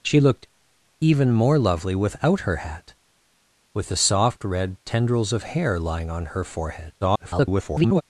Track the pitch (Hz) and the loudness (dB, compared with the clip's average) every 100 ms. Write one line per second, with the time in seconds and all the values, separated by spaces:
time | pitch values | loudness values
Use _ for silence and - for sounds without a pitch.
0 | - 147 139 - - _ _ _ _ _ | 2 4 4 2 -8 _ _ _ _ _
1 | 160 147 131 113 120 151 107 87 95 95 | 2 4 4 4 4 4 2 0 -2 -2
2 | 104 - 143 196 - 80 - 78 - _ | -2 0 0 0 -2 -4 -6 -12 -16 _
3 | _ _ _ _ _ _ _ - - 92 | _ _ _ _ _ _ _ -8 -6 -2
4 | - 98 117 - 101 90 92 92 - 117 | 2 4 2 0 -6 -4 -4 -6 -6 -2
5 | 120 120 104 117 - - 156 90 80 82 | 0 0 0 -4 -4 -4 -2 -2 -4 -4
6 | 82 82 82 95 87 - 80 - 80 _ | -6 -6 -6 -6 -8 -8 -8 -10 -16 _
7 | 95 101 - - 127 95 - 78 175 190 | 0 0 -2 -2 2 0 -2 0 2 4